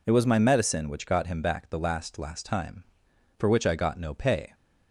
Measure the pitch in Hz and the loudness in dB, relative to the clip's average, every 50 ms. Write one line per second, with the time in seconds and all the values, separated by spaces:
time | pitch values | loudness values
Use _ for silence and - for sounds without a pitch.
0 | _ - 113 120 117 120 113 110 107 123 143 123 107 - - 80 78 73 71 73 | _ 4 2 4 4 4 4 6 6 6 4 4 2 0 -2 -2 -4 -4 -6 -8
1 | - - 92 90 82 90 85 80 78 87 82 73 - _ - 82 80 85 82 80 | -2 0 0 0 0 -2 -4 -2 -2 -2 -2 -4 -6 _ -6 -4 -2 -2 -4 -4
2 | 80 - - - 78 76 82 - - - - 98 78 - - 98 - _ _ _ | -6 -10 -10 -10 -10 -10 -10 -14 -8 -6 -4 -4 -4 -8 -12 -18 -20 _ _ _
3 | _ _ _ _ _ _ _ _ - 101 113 113 - 87 85 82 90 80 - 90 | _ _ _ _ _ _ _ _ 2 2 2 4 2 0 0 2 0 -2 -2 -4
4 | 85 78 73 - - 139 110 76 - - _ _ _ _ _ _ _ _ | -8 -8 -8 -2 0 0 0 0 -4 -12 _ _ _ _ _ _ _ _